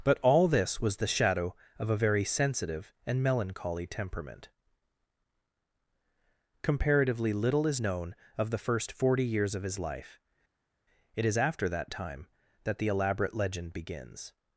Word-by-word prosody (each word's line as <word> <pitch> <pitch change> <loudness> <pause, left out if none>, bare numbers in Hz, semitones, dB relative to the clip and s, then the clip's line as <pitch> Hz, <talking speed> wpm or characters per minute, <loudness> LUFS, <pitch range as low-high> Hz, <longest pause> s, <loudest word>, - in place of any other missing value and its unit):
But 140 0 +4
all 150 +8 +8
this 150 -6 +2
was 105 -4 0
the 110 - -1
shadow 90 -3 +2 0.2
of 110 - -4
a 110 - +2
very 105 -2 +3
sensitive 110 - -1
and 125 +2 0
melancholy 95 -9 -1
temperament. 100 -5 -9 2.1
Comparatively 135 -7 +3
little 125 +9 +2
is 140 -5 0
known 90 -5 -3 0.2
of 110 0 -1
the 115 - -1
first 115 +1 -1
forty 130 0 +2
years 105 -4 0
of 100 - -5
his 100 0 -4
life; 90 - -8 1.0
it 110 - -1
is 110 - +2
after - - +1
that - - -5
time - - -9 0.4
that - - -2
the 110 - -1
elaborate 100 -1 0
legend 90 -6 -4
begins. 80 -8 -10
110 Hz, 145 wpm, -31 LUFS, 95-125 Hz, 2.1 s, all